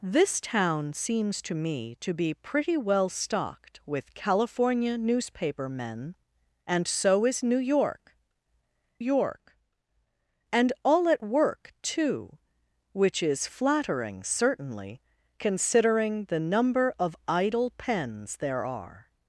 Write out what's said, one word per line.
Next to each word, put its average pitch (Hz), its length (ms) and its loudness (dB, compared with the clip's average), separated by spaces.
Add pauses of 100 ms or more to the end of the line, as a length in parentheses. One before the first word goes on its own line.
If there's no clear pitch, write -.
This 254 380 2
town 160 520 0
seems 214 500 -2
to - 100 -6
me 147 460 -4
to - 120 -4
be 165 220 0
pretty 302 420 -2
well 196 320 2
stocked - 800 -6
with 143 300 -6
California 240 800 0
newspaper 226 720 -2
men, 127 460 -8 (500)
and 175 220 0
so 196 360 4
is 254 200 0
New 247 160 2
York 262 560 0 (800)
York, 247 600 0 (960)
and 240 200 4 (120)
all 339 240 6
at 311 140 2
work, 214 500 0 (100)
too, 185 540 -2 (560)
which 196 300 2
is 147 240 0
flattering, 135 760 -2
certainly, 127 800 -4 (360)
considering 220 840 0
the 165 140 -4
number 247 600 0
of 175 160 -2 (140)
idle 220 480 0
pens 120 600 -4
there 131 280 -4
are. 98 460 -10 (180)